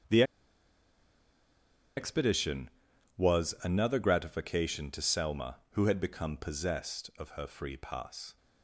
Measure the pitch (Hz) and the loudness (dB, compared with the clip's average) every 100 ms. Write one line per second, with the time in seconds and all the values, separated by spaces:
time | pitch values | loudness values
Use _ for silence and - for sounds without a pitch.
0 | - 110 127 _ _ _ _ _ _ _ | 6 6 6 _ _ _ _ _ _ _
1 | _ _ _ _ _ _ _ _ _ - | _ _ _ _ _ _ _ _ _ -10
2 | - - 127 92 80 67 64 _ _ _ | -4 0 2 2 0 -4 -8 _ _ _
3 | _ - 90 85 80 - 87 92 117 131 | _ 2 4 4 2 -4 0 2 2 2
4 | 98 87 82 - - 85 82 - 71 73 | 4 4 2 -8 -2 0 0 -2 -8 -4
5 | - 92 78 71 64 - _ - 104 98 | -2 0 -2 -4 -8 -10 _ 0 2 2
6 | 85 - 80 76 - 73 87 76 - - | -2 -4 -6 -4 -6 -4 -2 -4 -6 -12
7 | - - 78 - 71 - 71 67 - 64 | -14 -14 -12 -10 -10 -8 -10 -8 -10 -10
8 | 60 - - - _ _ | -10 -14 -16 -20 _ _